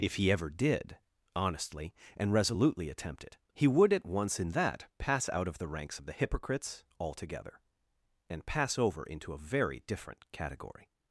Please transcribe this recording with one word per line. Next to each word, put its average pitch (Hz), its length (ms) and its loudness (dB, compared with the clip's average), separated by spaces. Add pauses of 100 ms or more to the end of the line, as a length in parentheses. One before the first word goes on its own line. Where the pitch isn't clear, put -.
If 98 140 0
he 95 160 6
ever 82 180 2
did 104 480 0 (380)
honestly 80 580 -2 (240)
and 101 160 2
resolutely 95 560 4
attempt - 340 -8
it, - 140 -18 (160)
he 143 140 4
would 185 260 8
at 190 120 0
once 98 340 -2
in 85 120 0
that 120 360 -2 (100)
pass 139 340 -2
out 90 180 0
of 82 100 -8
the 85 80 -6
ranks 76 320 -8
of 71 80 -14
the - 80 -8
hypocrites - 720 -4 (160)
altogether 78 600 -8 (680)
and 82 160 -6
pass 147 320 0
over 98 280 2
into 78 280 -8
a 71 60 -8
very 78 480 0
different - 460 -8
category. - 580 -10 (200)